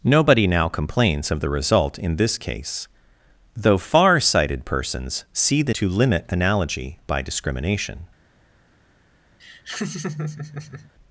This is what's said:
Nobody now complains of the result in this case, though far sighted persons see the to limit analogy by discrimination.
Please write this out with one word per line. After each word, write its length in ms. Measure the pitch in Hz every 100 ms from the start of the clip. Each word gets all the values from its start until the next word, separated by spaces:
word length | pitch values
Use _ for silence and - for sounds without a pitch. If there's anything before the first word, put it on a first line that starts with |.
Nobody 440 | - 147 151 117 98
now 200 | 87 82
complains 600 | - 76 - 113 73 73
of 120 | 78
the 80 | 71
result 500 | 71 71 107 71 -
in 160 | 87
this 220 | 82 113 -
case, 480 | - 57 67 - - _ _ _ _ _ _
though 220 | - 110 95
far 420 | - 156 190 170
sighted 460 | - 98 73 67
persons 600 | - 67 - 64 64 - -
see 300 | - - 147
the 140 | 139
to 140 | 110 98
limit 380 | 92 131 85 -
analogy 680 | 90 90 104 78 - 65 - -
by 160 | 71
discrimination. 840 | 64 - 73 65 78 101 - - 87 _ _ _ _ _ _ _ _ _ _ _ _ _ - - - - 180 175 175 151 151 - - - - - - _ _